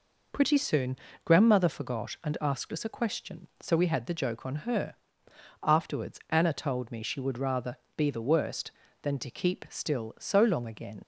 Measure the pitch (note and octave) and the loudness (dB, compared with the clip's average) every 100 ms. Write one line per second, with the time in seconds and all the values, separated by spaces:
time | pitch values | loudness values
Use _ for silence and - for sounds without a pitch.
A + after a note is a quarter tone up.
0 | _ _ _ - C4+ C#4+ - D3 B2+ C3 | _ _ _ 0 2 4 4 0 0 -6
1 | - - - E3 A3+ G3+ F3 - C3 A#2 | -10 -18 4 6 8 6 4 0 -6 -6
2 | G#2 - D#3 D3 D3 C3 - - A3 - | -6 -6 -4 -2 -2 -2 -6 -8 -8 -4
3 | A3+ - - - - _ - E3 F3 C#3+ | -4 -4 -12 -16 -16 _ -2 0 2 0
4 | A#2 E3+ B2+ A2+ C3+ D3 A3 A#3 B2 - | -2 -4 -4 -4 -6 -6 -2 -2 -2 -10
5 | _ _ - - - - - D#3 - C3+ | _ _ -20 -20 -20 -6 2 2 2 -6
6 | F#2 - - D#3+ E3+ - D3 B2+ A#2+ A#2 | -6 -10 -2 2 2 0 -2 -4 -4 -8
7 | G#2+ - C3+ A#2+ C3+ B2+ B2 A#2+ _ - | -6 -4 -4 -2 -2 -2 -4 -12 _ -2
8 | D3 A2+ A2+ D#3+ A2 - - _ _ _ | -2 0 2 2 2 -6 -10 _ _ _
9 | D3 C#3+ C3+ - F3+ - - - - C3+ | -4 -4 -6 -2 -2 -2 -10 -8 -2 -2
10 | A2 - - G3 A#3 C#3+ A#2 G#2+ A2+ G#2+ | -4 -10 2 4 4 2 -2 -8 -10 -10